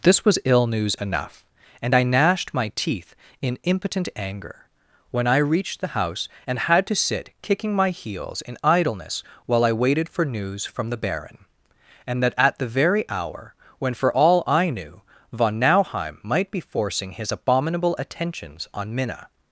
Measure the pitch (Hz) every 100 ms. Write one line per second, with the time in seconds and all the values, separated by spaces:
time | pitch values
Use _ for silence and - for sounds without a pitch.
0 | - - 214 - 131 123 120 110 107 -
1 | 101 82 82 - _ _ - - 123 127
2 | 123 127 160 185 - 131 107 - - 104
3 | - _ - _ 131 123 - 185 196 196
4 | 180 - 98 101 87 - _ _ _ _
5 | _ 123 123 135 147 165 190 - 175 113
6 | 87 92 - - - 127 - 170 196 208
7 | - 95 - _ - 196 214 202 190 175
8 | 110 95 76 - - 123 147 175 156 101
9 | 82 - - - - 117 117 113 123 147
10 | 160 - 156 113 98 98 - - 117 117
11 | 104 80 78 - - _ _ _ _ -
12 | - 123 123 120 135 - 123 123 160 208
13 | - 98 82 80 - _ - _ 131 123
14 | 127 131 160 180 - 151 180 110 76 95
15 | _ _ _ 117 113 110 127 185 190 101
16 | 78 76 104 139 196 190 - 110 104 -
17 | 95 95 107 107 - 131 151 175 175 -
18 | 135 - 170 - 76 80 - - 101 120
19 | 123 71 - _ _